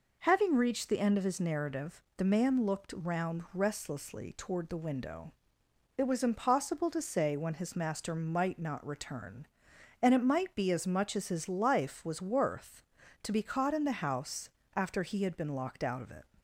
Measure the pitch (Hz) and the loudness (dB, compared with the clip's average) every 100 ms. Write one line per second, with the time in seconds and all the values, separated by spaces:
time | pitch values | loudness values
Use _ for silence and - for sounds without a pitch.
0 | _ _ - 381 392 262 240 226 - 208 | _ _ 4 6 6 6 4 0 0 2
1 | 202 202 190 180 170 151 147 131 151 - | 4 4 2 0 0 0 -2 -4 -8 -12
2 | _ - 190 208 262 254 208 196 - 196 | _ -2 2 4 4 4 2 0 -4 -6
3 | 165 165 165 165 170 180 202 214 - 147 | -2 -2 -2 -4 -6 0 0 0 -6 -8
4 | - - - - - 180 165 170 160 135 | -8 -10 -12 -12 -4 -4 -2 -6 -4 -4
5 | 113 82 82 _ _ _ _ _ _ - | -6 -10 -12 _ _ _ _ _ _ -2
6 | 262 254 247 220 - 269 - 320 339 330 | 0 2 0 0 4 4 2 -2 0 -2
7 | - 185 151 143 165 160 175 180 160 156 | -2 0 2 0 -4 -4 -6 -2 -2 -4
8 | - 165 160 170 185 - 160 143 - 143 | -4 -4 0 2 0 0 -6 -6 -6 -8
9 | - 127 101 110 151 _ _ - - _ | -8 -8 -10 -14 -18 _ _ -20 -20 _
10 | 247 254 254 311 381 - 190 170 190 185 | 6 6 6 2 0 0 2 2 2 0
11 | 202 208 - 170 175 185 233 247 135 - | 0 -2 -2 -4 -2 0 2 2 0 -6
12 | 165 156 185 254 147 90 - - _ _ | -8 -6 -2 2 0 -2 -14 -20 _ _
13 | - - - 208 - 269 277 311 294 220 | -20 -12 -2 -2 0 0 0 2 0 0
14 | 147 131 147 - - _ _ 196 185 202 | -2 -2 -4 -10 -12 _ _ -4 -2 -2
15 | 175 202 190 170 151 139 131 - 135 127 | -2 -2 -2 -2 -4 -2 -4 -4 -4 -4
16 | 107 78 - _ | -8 -14 -18 _